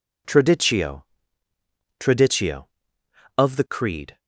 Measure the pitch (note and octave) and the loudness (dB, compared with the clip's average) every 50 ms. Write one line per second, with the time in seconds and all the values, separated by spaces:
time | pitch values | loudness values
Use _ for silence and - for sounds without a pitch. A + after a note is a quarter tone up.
0 | _ _ _ _ _ - - D3+ C3 D3 F3 E3 - - A#2+ G2+ E2 C#2+ C#2 C#2 | _ _ _ _ _ 4 4 4 4 4 0 2 0 -2 -2 -2 -4 -4 -8 -14
1 | _ _ _ _ _ _ _ _ _ _ _ _ _ _ _ _ _ _ _ _ | _ _ _ _ _ _ _ _ _ _ _ _ _ _ _ _ _ _ _ _
2 | - C3+ B2+ A#2+ C3+ B2+ - - G2+ E2 D2 C2+ C2+ _ _ _ _ _ _ _ | -2 0 2 2 2 2 2 -2 -4 -6 -6 -8 -14 _ _ _ _ _ _ _
3 | _ _ _ _ _ - _ - C#3 C3+ C3 C3+ C3+ _ - - B2+ G#2+ E2+ D2+ | _ _ _ _ _ -6 _ 0 0 0 0 -4 -4 _ -4 -6 -4 -4 -6 -8
4 | C#2+ - - _ _ | -12 -16 -20 _ _